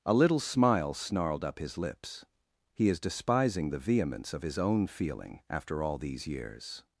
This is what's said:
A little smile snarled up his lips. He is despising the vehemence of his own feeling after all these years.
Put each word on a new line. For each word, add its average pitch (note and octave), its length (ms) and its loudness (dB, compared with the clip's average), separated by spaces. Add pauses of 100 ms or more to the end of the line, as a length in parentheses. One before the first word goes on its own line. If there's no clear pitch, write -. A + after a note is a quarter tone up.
A G#2 120 4
little D#3+ 240 6
smile A2 560 4
snarled E2 480 -2
up D2 160 -6
his D2 180 -6
lips. - 480 -8 (480)
He G#2+ 160 4
is F2+ 100 2
despising G2 680 0
the C#2+ 80 -2
vehemence C#2 560 0
of D2+ 80 -6
his D#2 160 -4
own G2+ 300 2
feeling A1+ 600 -6
after D#2 360 -4
all D2+ 160 -2
these C2 260 -6
years. A#1 580 -10 (160)